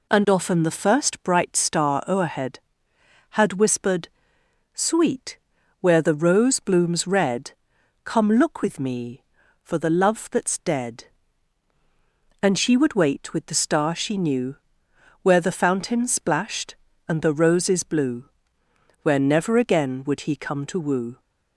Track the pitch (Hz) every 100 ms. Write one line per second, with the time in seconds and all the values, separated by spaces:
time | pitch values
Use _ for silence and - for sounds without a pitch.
0 | _ 208 202 190 - 175 160 - 196 254
1 | - - - 175 - - - 165 147 139
2 | - 190 160 - 127 - _ _ _ _
3 | _ _ _ - 214 185 214 - 202 180
4 | - _ _ _ _ _ _ - - 320
5 | 294 - - - _ _ _ _ 185 165
6 | 170 147 170 190 247 - - 180 170 170
7 | 175 196 151 120 - _ _ _ _ _
8 | - 233 214 220 320 - 202 - 135 123
9 | 120 123 _ _ _ _ _ 165 160 170
10 | 190 220 - 247 - - - 143 120 123
11 | - _ _ _ _ _ _ _ _ _
12 | _ _ _ _ 202 185 - 247 302 208
13 | 151 139 - 165 - 156 - 160 151 -
14 | - 202 165 131 127 139 _ _ _ _
15 | _ _ 190 180 175 - 185 190 - 240
16 | 247 - - 151 - - - - _ _
17 | - 160 160 147 165 175 170 180 - 156
18 | 135 120 - _ _ _ _ _ _ _
19 | 160 139 139 151 196 226 240 175 135 131
20 | 139 139 - 143 - 143 139 190 147 135
21 | 117 123 _ _ _